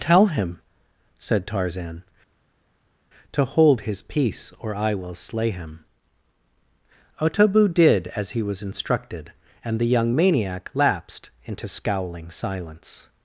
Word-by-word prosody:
"Tell 180 +5 +7
him," 95 - -3 0.6
said 100 -4 0
Tarzan, 90 -4 -5 1.3
"to 140 - +2
hold 140 -3 +5
his 105 -3 -4
peace 130 -9 -2
or 110 - -6
I 105 +1 0
will 90 -2 -7
slay 115 +6 -1
him." 80 -5 -11 1.4
Otobu 205 +6 +5
did 160 - +5
as 105 -2 -2
he 115 - -3
was 100 -2 -3
instructed 100 -1 -4 0.3
and 115 -1 -3
the 120 - +2
young 120 -1 +2
maniac 120 - +1
lapsed - - 0
into - - -8
scowling 85 -4 -2
silence. 85 -3 -6
105 Hz, 120 wpm, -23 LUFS, 90-135 Hz, 1.4 s, Tell